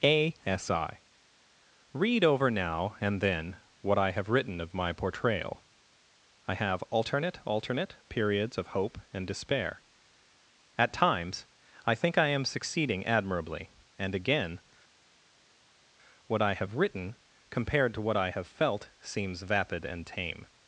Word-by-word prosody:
A 155 Hz, +3 st, +7 dB
S 95 Hz, -1 st, 0 dB
I -, -, -1 dB, 0.9 s
read 225 Hz, +3 st, +3 dB
over 140 Hz, -4 st, +6 dB
now 95 Hz, -2 st, -1 dB
and 100 Hz, -1 st, 0 dB
then 90 Hz, -2 st, +1 dB, 0.2 s
what 100 Hz, 0 st, +3 dB
I 95 Hz, -1 st, +4 dB
have 100 Hz, +2 st, -4 dB
written 110 Hz, -8 st, +2 dB
of 85 Hz, +1 st, -7 dB
my 90 Hz, -2 st, -1 dB
Portrayal -, -, -1 dB, 0.9 s
I -, -, 0 dB
have 95 Hz, -4 st, 0 dB
alternate 140 Hz, +10 st, 0 dB
alternate 125 Hz, -, -2 dB
periods 105 Hz, +1 st, +1 dB
of -, -, -3 dB
hope -, -, -2 dB
and 95 Hz, -2 st, -6 dB
despair. 100 Hz, -, -2 dB, 1.0 s
At -, -, +4 dB
times 85 Hz, +2 st, +2 dB, 0.4 s
I 115 Hz, -, +5 dB
think 170 Hz, +8 st, +1 dB
I 165 Hz, -3 st, +7 dB
am 140 Hz, -2 st, +1 dB
succeeding 125 Hz, -, 0 dB
admirably, 95 Hz, -8 st, 0 dB, 0.3 s
and 95 Hz, 0 st, -2 dB
again, 95 Hz, -, +1 dB, 1.7 s
what 110 Hz, -1 st, +1 dB
I 100 Hz, -2 st, +4 dB
have 95 Hz, +4 st, -5 dB
written 115 Hz, -, 0 dB, 0.4 s
compared 125 Hz, 0 st, +2 dB
to 110 Hz, -, -5 dB
what 110 Hz, 0 st, +1 dB
I 95 Hz, -2 st, +2 dB
have -, -, -6 dB
felt -, -, 0 dB
seems 95 Hz, -3 st, -5 dB
vapid 95 Hz, -4 st, 0 dB
and 85 Hz, -2 st, -8 dB
tame. -, -, -5 dB
105 Hz, 140 wpm, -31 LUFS, 95-130 Hz, 1.7 s, A